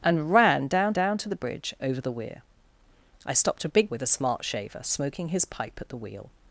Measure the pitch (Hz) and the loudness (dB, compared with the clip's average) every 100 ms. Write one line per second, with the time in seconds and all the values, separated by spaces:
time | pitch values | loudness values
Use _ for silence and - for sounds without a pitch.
0 | 170 170 151 214 220 139 139 185 208 202 | 4 2 4 6 6 4 2 2 2 2
1 | 190 214 214 185 123 - - - 135 131 | 0 -2 -4 -4 -4 -6 -10 -4 -2 -2
2 | 131 117 107 - _ _ _ _ _ _ | -4 -6 -8 -12 _ _ _ _ _ _
3 | _ - - 131 - - 160 214 214 113 | _ -12 -2 2 2 0 2 2 2 -4
4 | 127 - 131 117 - 107 101 - - - | -4 0 0 0 -4 -6 -6 -10 -6 -2
5 | 143 - 170 180 - - 107 - - 123 | -2 -4 -4 -2 -2 -6 -8 -8 -12 -10
6 | 107 98 - _ - | -10 -12 -14 _ -20